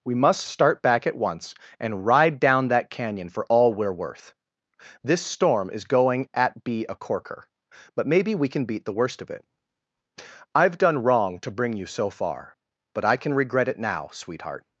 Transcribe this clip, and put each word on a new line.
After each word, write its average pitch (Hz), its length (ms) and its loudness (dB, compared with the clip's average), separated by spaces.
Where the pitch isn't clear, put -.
"We 123 120 -2
must 135 320 4
start - 340 2
back 120 240 2
at 160 100 -2
once 95 380 -4
and 104 260 -6
ride 143 340 4
down 131 300 4
that 120 200 0
canyon 104 400 -8
for 107 180 -6
all 117 260 6
we're 101 200 -2
worth! 87 400 -10
This 165 220 0
storm 113 440 0
is 104 160 -8
going 127 480 2
at - 300 -2
be 113 240 -4
a 98 80 -10
corker, - 500 -8
but 117 120 -2
maybe 185 280 2
we 143 140 0
can 135 160 -2
beat 107 200 -6
the 107 80 -6
worst 120 280 -2
of - 80 -14
it. - 160 -12
I've 175 220 4
done 156 260 2
wrong 107 360 2
to - 120 -10
bring 117 220 -4
you 98 120 -6
so 107 240 -4
far - 480 -8
but 101 120 -4
I 113 120 4
can 147 160 -4
regret 127 340 0
it 127 120 -6
now, 92 320 -6
sweetheart!" 76 540 -12